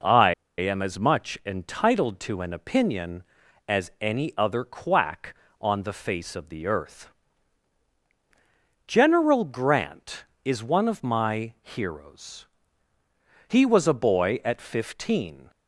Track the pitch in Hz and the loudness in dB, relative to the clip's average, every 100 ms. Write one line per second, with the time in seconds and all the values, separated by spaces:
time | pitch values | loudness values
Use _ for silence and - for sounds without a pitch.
0 | 92 120 98 85 _ - 95 98 98 95 | 6 6 6 2 _ -6 -4 -4 -6 -2
1 | 120 156 - - 101 95 87 - 220 240 | 0 0 -4 -12 -8 -10 -10 0 0 2
2 | 127 95 - 98 90 85 - 262 226 101 | -2 -6 -8 -6 -6 -10 -2 0 0 -2
3 | 85 87 _ _ _ _ - 101 87 _ | -6 -10 _ _ _ _ -2 -2 -2 _
4 | 107 117 151 - 104 117 123 - - 180 | -4 -2 -4 -2 -2 -2 -8 -12 0 2
5 | 78 80 - - _ _ 104 101 98 - | 2 -8 -18 -20 _ _ -4 -2 -4 -8
6 | - 90 - 92 73 80 87 104 73 - | -6 -6 -6 -12 -12 -8 -4 -4 -4 -18
7 | - _ _ _ _ _ _ _ _ _ | -20 _ _ _ _ _ _ _ _ _
8 | _ _ _ _ _ _ _ _ - 208 | _ _ _ _ _ _ _ _ 0 4
9 | 302 339 302 269 170 127 131 143 71 - | 6 6 4 2 0 -2 2 2 0 -12
10 | - - - _ - 120 117 175 226 208 | -18 -18 -18 _ -4 -4 0 0 0 -2
11 | 127 113 110 110 113 _ - - 95 76 | -2 0 0 -2 -6 _ -12 -6 -6 -6
12 | 71 - - - - _ _ _ _ _ | -16 -20 -18 -18 -20 _ _ _ _ _
13 | _ _ _ _ _ 240 262 214 156 127 | _ _ _ _ _ 4 6 6 4 2
14 | 117 92 90 117 120 120 - 117 - - | 4 4 2 0 -4 -6 -4 -4 -4 -8
15 | - 214 90 69 65 _ | -2 -2 -2 -12 -20 _